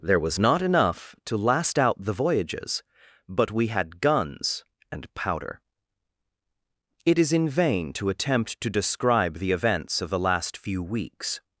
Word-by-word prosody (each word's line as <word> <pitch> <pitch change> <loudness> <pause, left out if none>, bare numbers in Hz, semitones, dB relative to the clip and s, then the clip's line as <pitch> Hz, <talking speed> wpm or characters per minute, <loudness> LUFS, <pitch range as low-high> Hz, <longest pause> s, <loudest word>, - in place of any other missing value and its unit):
There - - +4
was 80 +3 -2
not 115 - +5
enough 170 - +2
to 110 - -2
last 125 +11 +2
out 125 -5 +4
the 105 +3 -3
voyages, - - -1 0.5
but 95 +3 +1
we 115 +1 +1
had 90 -6 -4
guns 145 - +1 0.3
and - - -12
powder. - - -5 1.4
It 170 0 +5
is 165 -1 +4
in 160 -1 +3
vain 130 - 0
to 100 - -2
attempt 110 +4 -1
to 120 - -2
describe 105 -3 +1
the 95 +2 -2
events 90 -2 0
of - - -5
the 95 - -1
last 90 -1 0
few 95 -3 -5
weeks. 100 +2 -5
105 Hz, 155 wpm, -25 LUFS, 90-135 Hz, 1.4 s, not